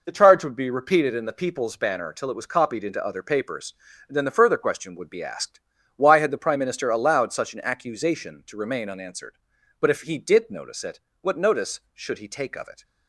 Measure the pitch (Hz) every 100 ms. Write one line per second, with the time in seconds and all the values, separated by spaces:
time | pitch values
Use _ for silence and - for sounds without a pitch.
0 | - 165 196 180 151 123 131 127 - 185
1 | 135 117 110 - 180 160 113 - 110 92
2 | 82 - 135 110 - 175 156 117 101 95
3 | 98 92 - 143 - 73 - _ - -
4 | - 143 139 - 233 160 113 90 92 87
5 | 82 90 73 - - _ _ _ _ -
6 | 143 156 151 135 165 143 131 120 127 113
7 | 139 147 113 - 113 110 117 127 123 107
8 | 160 160 - 73 - 104 107 131 101 95
9 | 92 - - _ _ _ _ _ 151 143
10 | 151 151 - 214 226 87 64 - 90 -
11 | _ _ 180 170 202 143 95 - _ -
12 | - 113 104 - 139 - - - _ _